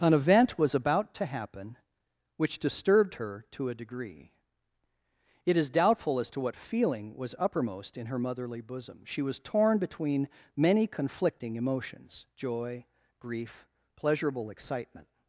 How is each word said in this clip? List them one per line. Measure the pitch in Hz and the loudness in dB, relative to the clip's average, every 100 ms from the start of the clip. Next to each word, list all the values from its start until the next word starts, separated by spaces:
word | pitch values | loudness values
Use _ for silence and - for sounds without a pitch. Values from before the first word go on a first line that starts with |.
An | 170 | 6
event | 156 143 208 247 - | 6 8 6 6 4
was | 151 | 2
about | 135 127 170 220 | 2 2 0 0
to | - 170 | -6 -6
happen | 127 104 98 101 123 _ _ _ _ _ | -6 -8 -10 -14 -14 _ _ _ _ _
which | - 156 - | -2 -2 0
disturbed | 143 - - 208 196 | -4 -2 4 4 4
her | - 107 101 - | -2 -10 -10 -14
to | - 131 | -6 -6
a | |
degree. | 117 110 123 113 78 - _ _ _ _ _ _ _ _ _ _ _ | -6 -10 -10 -10 -12 -20 _ _ _ _ _ _ _ _ _ _ _
It | - | 2
is | 170 143 | 2 2
doubtful | 160 185 226 - 127 | 4 4 4 0 -2
as | 117 | -2
to | 139 | -4
what | 127 | -4
feeling | - - 226 214 113 107 | -6 -6 0 0 0 -8
was | 120 127 - | -8 -8 -4
uppermost | 185 160 120 95 104 - | -2 0 -2 -4 -12 -10
in | 117 | -6
her | 127 | -4
motherly | 123 123 123 117 | -4 -6 -8 -10
bosom. | 113 127 117 90 | -10 -12 -12 -18
She | 98 - | -10 -4
was | 135 127 | -4 -4
torn | - 214 214 220 | -2 2 4 4
between | 180 - 151 139 139 - _ - | 0 -2 0 0 -2 -6 _ 2
many | 165 208 220 | 4 4 2
conflicting | - 139 - 175 _ 117 113 | -2 -6 0 -2 _ -8 -4
emotions | 127 131 - - 65 - - | -2 -2 -6 -14 -18 -20 -20
joy, | - 131 117 120 123 - _ _ _ | -8 -6 -4 -6 -10 -14 _ _ _
grief, | 120 117 113 - _ _ _ | -8 -8 -8 -14 _ _ _
pleasurable | _ 151 151 151 131 107 | _ 0 2 0 -2 -8
excitement. | 98 - 131 - - 73 _ | -10 -6 -6 -6 -18 -20 _